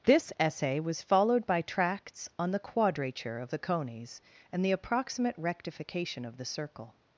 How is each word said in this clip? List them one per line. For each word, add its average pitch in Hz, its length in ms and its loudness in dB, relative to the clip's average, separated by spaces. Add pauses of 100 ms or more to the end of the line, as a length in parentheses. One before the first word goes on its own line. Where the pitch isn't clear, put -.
This 294 340 6
essay 151 400 2
was 165 240 -4
followed 220 420 6
by 175 160 2
tracts - 640 -2 (120)
on 175 140 0
the 202 80 -2
quadrature 139 760 -2
of 123 120 -8
the 151 80 -4
conies 120 640 -4 (320)
and 180 120 0
the 190 60 4
approximate 240 680 0
rectification 170 880 -6
of 117 120 -10
the 127 80 -8
circle. 120 500 -10 (240)